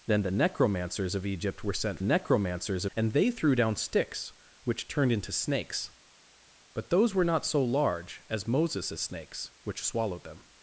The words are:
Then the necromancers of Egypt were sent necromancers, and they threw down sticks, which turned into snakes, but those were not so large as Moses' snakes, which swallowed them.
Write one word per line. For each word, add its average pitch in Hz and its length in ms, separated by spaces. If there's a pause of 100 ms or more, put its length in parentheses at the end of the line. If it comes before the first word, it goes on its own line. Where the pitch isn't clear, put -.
Then 104 180
the 92 80
necromancers 98 840
of 95 100
Egypt 98 380
were 98 100
sent 98 280
necromancers, 98 840 (100)
and 113 160
they 170 180
threw 151 260
down 110 200
sticks, - 580 (300)
which - 240
turned 135 240
into 104 200
snakes, - 600 (840)
but - 160
those 190 240
were 185 100
not 165 220
so 139 180
large 120 640
as 107 200
Moses' 120 520
snakes, - 520 (120)
which - 180
swallowed 104 420
them. 80 200 (200)